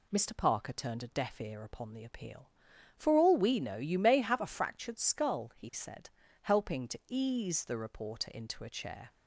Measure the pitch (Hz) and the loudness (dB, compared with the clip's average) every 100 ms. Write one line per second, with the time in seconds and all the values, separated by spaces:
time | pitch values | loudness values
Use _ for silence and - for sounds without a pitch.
0 | _ 202 - - 165 107 - - 120 117 | _ 0 2 2 2 2 -2 -6 -6 -6
1 | 120 - 123 - 107 107 107 - 113 110 | -4 -4 -4 -6 -10 -10 -12 -10 -10 -10
2 | 113 - 113 - - _ _ - - _ | -14 -14 -14 -14 -20 _ _ -20 -20 _
3 | - 311 349 320 202 254 120 101 147 185 | 4 8 8 8 4 2 -2 -4 -2 4
4 | 214 269 220 247 202 - 185 - - 226 | 6 6 4 -2 -2 -2 -4 -4 -12 -2
5 | - - 294 151 113 - - - - - | -2 2 0 0 -6 -12 -12 -10 -10 -14
6 | - _ _ _ - 208 208 139 120 - | -16 _ _ _ 2 2 2 -4 -4 -8
7 | _ 262 262 247 196 160 - 117 110 - | _ -2 0 0 0 -2 -2 -4 -6 -8
8 | 107 110 - - 113 - 113 - - - | -8 -6 -8 -8 -10 -10 -10 -10 -10 -10
9 | 120 _ | -12 _